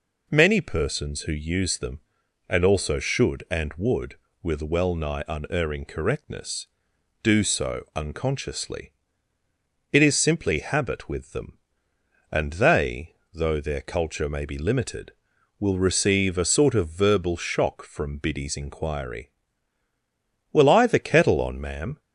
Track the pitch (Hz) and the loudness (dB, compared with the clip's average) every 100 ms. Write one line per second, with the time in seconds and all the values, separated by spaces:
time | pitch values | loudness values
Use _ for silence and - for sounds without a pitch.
0 | _ _ _ - 175 220 - 82 69 - | _ _ _ 4 6 4 0 -2 -2 -4
1 | 73 73 - 76 76 90 90 - 64 65 | -6 -6 -6 -6 -2 -2 -2 -4 -6 -10
2 | _ _ _ _ - 92 92 98 - 71 | _ _ _ _ -4 2 4 2 0 -4
3 | - - 107 69 - 82 78 - 110 90 | -2 0 0 0 -6 -4 -4 -4 -2 -2
4 | 62 - _ _ 85 76 76 85 90 85 | -4 -14 _ _ -6 -4 -2 0 0 -2
5 | 76 73 73 78 73 87 78 73 71 - | -4 -6 -6 -8 -4 -2 -2 -4 -8 -4
6 | 85 147 _ - - - - _ _ _ | -2 -2 _ -12 -10 -12 -12 _ _ _
7 | _ _ 113 107 98 - 65 62 - - | _ _ 2 2 2 -2 -4 -6 -8 -8
8 | 76 71 131 139 - 73 - - - _ | -6 -4 -4 -4 -8 -10 -10 -10 -12 _
9 | _ _ _ _ _ _ _ _ _ 143 | _ _ _ _ _ _ _ _ _ 4
10 | 151 - - 160 - 78 - 147 117 64 | 6 4 2 2 0 -2 0 -2 -2 -8
11 | - 71 - - 55 _ _ _ _ _ | -6 -8 -6 -10 -10 _ _ _ _ _
12 | _ _ _ 85 73 80 135 147 67 60 | _ _ _ -4 -4 2 4 4 0 -4
13 | 82 _ _ 80 80 76 76 69 - 87 | -12 _ _ -4 -2 -2 -2 -6 -4 -4
14 | 80 - 73 73 71 69 82 131 - - | -4 -4 -4 -4 -6 -4 -2 -2 -4 -10
15 | - _ _ _ _ _ 101 92 92 - | -14 _ _ _ _ _ -2 2 2 2
16 | 104 98 95 87 87 - 147 110 80 82 | 2 4 2 0 0 4 4 4 -2 2
17 | 101 101 87 85 - - 95 - - - | 4 4 0 -4 -4 -2 -2 -2 -16 -8
18 | 73 71 80 71 69 - 71 - 80 73 | -6 -4 -4 -4 -6 -8 -10 -6 -6 -4
19 | 64 57 - _ _ _ _ _ _ _ | -6 -10 -14 _ _ _ _ _ _ _
20 | _ _ _ _ _ 156 139 196 247 139 | _ _ _ _ _ 6 8 8 6 2
21 | - 156 151 78 64 65 71 69 87 151 | 4 4 4 2 0 -4 -8 -8 -8 -10
22 | _ | _